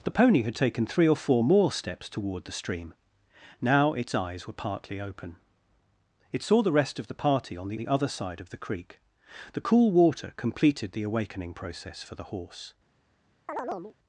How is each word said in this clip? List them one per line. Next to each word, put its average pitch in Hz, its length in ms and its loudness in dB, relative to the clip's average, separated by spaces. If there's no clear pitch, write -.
The 170 80 -2
pony 220 300 6
had 113 140 -2
taken 117 320 0
three 170 200 4
or 156 80 6
four 120 280 2
more 170 300 4
steps - 360 -8
toward 98 380 -6
the 90 60 -14
stream. 85 420 -6
Now 143 340 4
its 120 220 -4
eyes 90 320 -4
were 110 60 -14
partly 101 460 -8
open. 95 360 -12
It - 100 -4
saw 233 200 4
the 190 100 2
rest 143 280 2
of 113 80 -10
the - 60 -10
party 139 440 0
on 92 100 -8
the 113 140 -6
the 117 140 -8
other 139 200 2
side 90 320 -8
of 92 100 -14
the - 80 -12
creek. - 420 -8
The - 60 -4
cool 233 300 4
water 170 460 4
completed 120 560 0
the 110 100 -6
awakening 104 520 -4
process - 480 -12
for - 120 -16
the - 160 -14
horse. - 440 -12